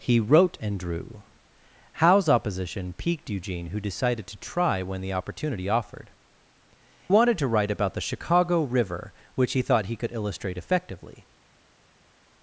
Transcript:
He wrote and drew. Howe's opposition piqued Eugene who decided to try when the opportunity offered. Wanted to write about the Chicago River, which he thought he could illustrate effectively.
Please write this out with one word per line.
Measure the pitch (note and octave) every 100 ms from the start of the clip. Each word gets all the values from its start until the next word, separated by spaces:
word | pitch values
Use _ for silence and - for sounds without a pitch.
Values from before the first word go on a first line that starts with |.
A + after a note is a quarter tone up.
He | - A#2
wrote | G#2+ D3+ F#3 -
and | G#2+ G2
drew. | F2 E2+ E2+ G#2 - _ _ _ _ _ _
Howe's | - E3 G3 D#3+
opposition | B2 A2 F#2 F2+ G2+ F2+ -
piqued | E3+ E3+ -
Eugene | G2+ F#2 F2 E2+
who | G#2
decided | G2 - B2 A2+ G2
to | -
try | - - F3 F#2+
when | F#2 F#2+
the | F#2+
opportunity | F#2+ - - D#3 G#2 F#2
offered. | A2+ - - - _ _ _ _ _ _ _ _ _ -
Wanted | G3+ A#3+ G3+
to | C3+
write | A2+ G#2
about | G#2 G2
the | -
Chicago | - A#2+ - F3 D#3+ E3+
River, | C#3 B2 F#2+ F2 G2 - -
which | - B2+
he | B2+
thought | - A#2
he | G2+
could | A2+ A2+
illustrate | A2+ G#2 - G2 F2+
effectively. | - F3+ - F2 - - - _ _ _ _ _ _ _ _ _ _ _